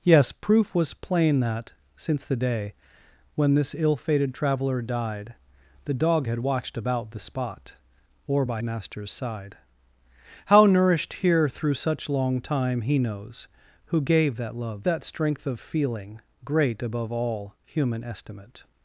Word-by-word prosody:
Yes, 160 Hz, -7 st, +8 dB
proof 215 Hz, 0 st, +2 dB
was 165 Hz, -10 st, +1 dB
plain 160 Hz, -6 st, +2 dB
that, 115 Hz, -1 st, -3 dB, 0.2 s
since 150 Hz, -4 st, -2 dB
the 135 Hz, -, -1 dB
day 115 Hz, -4 st, -2 dB, 0.6 s
When 145 Hz, -2 st, +4 dB
this 145 Hz, 0 st, +2 dB
ill 155 Hz, -2 st, +3 dB
fated 145 Hz, -2 st, 0 dB
traveller 135 Hz, -2 st, -1 dB
died, 115 Hz, -2 st, -5 dB, 0.5 s
The 145 Hz, -, -1 dB
Dog 160 Hz, +2 st, +2 dB
had 115 Hz, 0 st, -2 dB
watched 130 Hz, 0 st, -2 dB
about 120 Hz, -1 st, -3 dB
the 110 Hz, -, -10 dB
spot, 125 Hz, +4 st, -7 dB, 0.5 s
Or 140 Hz, 0 st, +1 dB
by 120 Hz, -4 st, -3 dB
master's 110 Hz, -3 st, -6 dB
side: 110 Hz, -6 st, -6 dB, 0.9 s
How 210 Hz, +1 st, +9 dB
nourished 185 Hz, -4 st, +4 dB
here 165 Hz, -5 st, +3 dB
through 150 Hz, +2 st, -1 dB
such 155 Hz, +2 st, -2 dB
long 130 Hz, -2 st, 0 dB
time 125 Hz, -3 st, -1 dB
He 140 Hz, +5 st, +1 dB
knows, 115 Hz, -1 st, -5 dB, 0.4 s
who 165 Hz, -1 st, +1 dB
gave 150 Hz, -3 st, +3 dB
that 120 Hz, -1 st, -6 dB
love 115 Hz, -4 st, -6 dB
that 165 Hz, -6 st, 0 dB
strength 150 Hz, -3 st, -1 dB
of 130 Hz, -5 st, -4 dB
feeling, 110 Hz, -8 st, -4 dB, 0.2 s
great 140 Hz, -4 st, +1 dB
Above 120 Hz, -1 st, -4 dB
all 115 Hz, -4 st, -3 dB
human 120 Hz, -7 st, -2 dB
estimate. 105 Hz, -3 st, -11 dB
130 Hz, 150 wpm, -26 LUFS, 115-150 Hz, 0.9 s, How